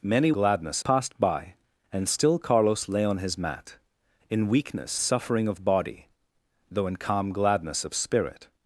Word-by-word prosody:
Many 125 Hz, +10 st, +4 dB
gladness 100 Hz, -, +1 dB
passed 130 Hz, 0 st, 0 dB
by, -, -, 0 dB, 0.4 s
and 95 Hz, 0 st, -4 dB
still 155 Hz, -, +4 dB
Carlos 110 Hz, -7 st, +2 dB
lay 100 Hz, +2 st, 0 dB
on 100 Hz, -2 st, 0 dB
his 95 Hz, -1 st, -4 dB
mat, 80 Hz, -3 st, -7 dB, 0.5 s
in 110 Hz, -1 st, 0 dB
weakness 135 Hz, +6 st, -1 dB
suffering 115 Hz, -3 st, +1 dB
of 95 Hz, -2 st, -6 dB
body, 95 Hz, -2 st, 0 dB, 0.6 s
though 100 Hz, -2 st, -1 dB
in 90 Hz, -, -4 dB
calm 100 Hz, 0 st, -2 dB
gladness 100 Hz, -6 st, +1 dB
of -, -, -10 dB
spirit. -, -, -1 dB
100 Hz, 155 wpm, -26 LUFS, 95-115 Hz, 0.6 s, Many